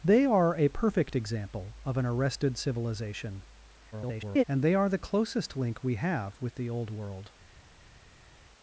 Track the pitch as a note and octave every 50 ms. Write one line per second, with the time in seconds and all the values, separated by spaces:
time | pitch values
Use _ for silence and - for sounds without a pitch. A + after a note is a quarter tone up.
0 | - E3 G#3 B3 C#4 C4+ A3+ F#3+ E3+ E3 E3+ E3 D3+ C#3+ - - - A3 - F#3+
1 | D3+ - - C3 A2 G#2 A#2 A2 G2+ G2 - G#2 F#2 G#2 - - - C#3 A#2+ C3+
2 | B2+ B2 A#2+ A#2+ C3+ C#3 - - C#3+ C3+ B2 - - C#3+ A#2+ A#2 A#2 A#2 A2 G#2
3 | A#2 G#2 G#2 - - A2 G2 F#2+ - - - - - - - - - - - G#2+
4 | A2+ B2 A2+ A2 G#2+ G#2 G2 C#4+ A#3+ - C#3 C3+ C3 D#3+ F#3 G3 G3 G3 F#3 -
5 | - - - G3+ A3+ - - A#3 - - - C3 B2+ A#2 A2+ - - B2+ A#2+ G2
6 | C3 F#3 F3+ B2 G2+ G2 - - B2+ A#2 - - B2 A#2+ A#2 A#2+ A#2 G#2 A2 G#2+
7 | G#2 G2+ G2 F#2+ G2+ - - - - - - - - - - - - - - -
8 | - - - - - - - - - - - _